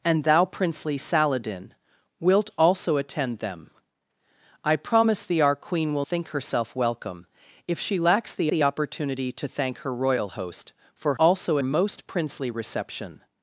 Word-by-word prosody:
"And 165 Hz, -2 st, +2 dB
thou, 160 Hz, +4 st, +6 dB
princely 165 Hz, -5 st, -3 dB
Saladin, 130 Hz, -, -1 dB, 0.5 s
wilt 195 Hz, +4 st, +4 dB
also 165 Hz, -1 st, +4 dB
attend 140 Hz, -4 st, -3 dB
them. 90 Hz, -5 st, -8 dB, 0.9 s
I 155 Hz, +1 st, +4 dB
promise 225 Hz, +2 st, +3 dB
thee 170 Hz, -4 st, +1 dB
our 145 Hz, -1 st, +5 dB
Queen 160 Hz, -1 st, -2 dB
will 145 Hz, -1 st, -1 dB
think 170 Hz, 0 st, -3 dB
herself 125 Hz, -5 st, -3 dB
welcome, 115 Hz, -8 st, -3 dB, 0.4 s
if 170 Hz, -, -3 dB
she 195 Hz, -4 st, -1 dB
lacks 180 Hz, +7 st, +3 dB
the 155 Hz, -, 0 dB
the 155 Hz, -1 st, +2 dB
opportunity 140 Hz, -2 st, -1 dB
to 135 Hz, +3 st, -5 dB
thank 130 Hz, -1 st, -3 dB
her 135 Hz, -4 st, -4 dB
royal 130 Hz, -4 st, +1 dB
host 90 Hz, -1 st, -9 dB, 0.2 s
for 145 Hz, -3 st, -1 dB
also 165 Hz, -2 st, +4 dB
most 155 Hz, +10 st, -1 dB
princely 150 Hz, -7 st, -3 dB
reception." 115 Hz, -1 st, -7 dB
150 Hz, 145 wpm, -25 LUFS, 130-170 Hz, 0.9 s, thou